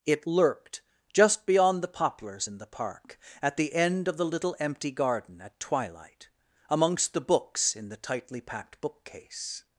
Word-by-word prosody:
It 150 0 +2
lurked 445 - +2 0.3
just 215 +1 +7
beyond 185 -1 +5
the 180 - -3
poplars 100 - -3
in 100 -1 -12
the 105 - -14
park, - - -9 0.2
at 140 0 0
the 155 -1 -1
end 180 +2 +2
of 175 -3 -1
the 175 - +1
little 170 +2 -2
empty 145 -1 -3
garden 120 -10 -2
at 105 - -19
twilight, 80 -1 -5 0.4
amongst 160 +3 +3
the - - 0
books - - +2
in 105 -1 -12
the 110 - -11
tightly 125 +2 -7
packed 120 - -11
bookcase. - - -9
150 Hz, 165 wpm, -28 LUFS, 110-180 Hz, 0.4 s, just